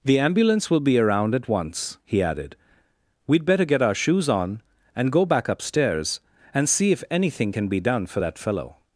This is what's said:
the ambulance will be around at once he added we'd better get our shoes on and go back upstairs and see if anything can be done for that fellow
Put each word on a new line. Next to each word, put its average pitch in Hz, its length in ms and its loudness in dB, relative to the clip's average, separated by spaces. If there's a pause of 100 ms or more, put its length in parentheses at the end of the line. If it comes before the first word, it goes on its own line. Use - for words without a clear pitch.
the 135 160 4
ambulance 214 500 2
will 165 100 4
be 139 180 2
around 107 380 2
at 127 120 -4
once 87 580 -4
he 101 160 0
added 73 340 -4 (720)
we'd 156 180 2
better 180 200 2
get 143 160 2
our 107 140 2
shoes 170 320 0
on 101 340 -2 (340)
and 127 160 -2
go 170 140 2
back 156 220 0
upstairs 98 720 -2 (340)
and 143 140 0
see 202 240 0
if 165 180 -2
anything 160 440 -2
can 104 180 -4
be 95 120 0
done 110 260 -2
for - 140 -4
that 85 200 -4
fellow 90 380 -6 (180)